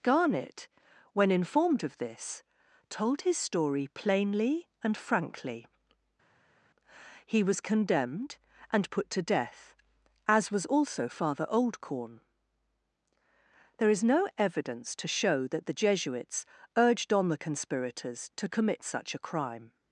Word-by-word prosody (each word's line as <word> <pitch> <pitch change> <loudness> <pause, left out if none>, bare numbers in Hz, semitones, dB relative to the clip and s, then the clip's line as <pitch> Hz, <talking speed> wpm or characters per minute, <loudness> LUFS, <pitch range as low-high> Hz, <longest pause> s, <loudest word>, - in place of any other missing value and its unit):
Garnet, 325 - +2 0.5
when 200 -2 +5
informed 250 - +3
of 145 -3 -5
this, 115 -1 -8 0.5
told 240 - -1
his 360 -3 +2
story 145 -6 0
plainly 210 - +1 0.2
and 215 -2 +1
frankly. 125 -8 -3 1.6
He 220 -2 +3
was 195 -1 +1
condemned 210 - 0 0.3
and 205 -5 +2
put 200 0 -3
to 190 - 0
death, 170 - -2 0.5
as 215 -1 +5
was 205 -2 0
also 285 - +1
Father 155 +1 -2
Oldcorn. 140 - -2 1.6
There 220 -2 +4
is 215 0 +4
no 310 +12 +5
evidence 150 - -2
to - - -6
show 130 -1 +2
that 160 +4 -5
the 160 - -3
Jesuits 165 - 0 0.3
urged 240 -1 +5
on 195 -3 +4
the 155 - 0
conspirators 130 -5 -5
to 200 - -4
commit 220 -2 0
such - - -5
a - - -8
crime. 115 -8 -6
195 Hz, 125 wpm, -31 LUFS, 140-225 Hz, 1.6 s, when